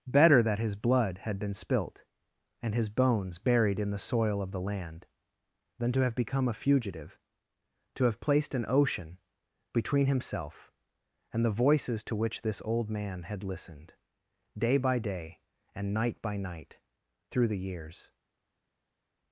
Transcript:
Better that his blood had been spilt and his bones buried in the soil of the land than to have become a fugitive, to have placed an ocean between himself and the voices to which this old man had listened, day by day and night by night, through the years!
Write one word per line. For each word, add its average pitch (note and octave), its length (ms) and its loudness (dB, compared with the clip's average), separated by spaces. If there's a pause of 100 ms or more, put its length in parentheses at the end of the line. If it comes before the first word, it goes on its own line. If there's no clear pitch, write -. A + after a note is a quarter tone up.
Better C#3 340 8
that G#2+ 180 2
his A2 160 -2
blood A2 480 2
had G#2 140 -4
been G2+ 160 -2
spilt - 520 -4 (580)
and A2 120 -2
his A2+ 140 0
bones G#2+ 480 0
buried A2 420 2
in G2+ 100 -2
the G2+ 100 -2
soil G#2+ 420 0
of F#2+ 100 -4
the F#2+ 100 -4
land F2+ 440 -6 (760)
than A#2+ 120 0
to C3 100 2
have B2+ 140 0
become C3 320 0
a A#2 60 -2
fugitive, G#2+ 640 -2 (800)
to - 80 0
have A#2 160 2
placed D3 340 0
an A#2+ 140 -2
ocean G#2 500 0 (560)
between C#3 340 2
himself G#2+ 640 -4 (600)
and A#2 120 2
the A2+ 60 2
voices B2 520 2
to - 120 -4
which A2 260 -4
this G#2+ 220 -2
old A2+ 260 -2
man G2+ 340 -6
had G2 200 -6
listened, F2 500 -8 (640)
day A#2 200 2
by B2+ 220 0
day F#2 400 -6 (340)
and G2+ 200 -2
night A2 260 -2
by G#2 160 -4
night, F2+ 440 -8 (500)
through B2 180 2
the G#2 120 -2
years! E2+ 520 -8 (1200)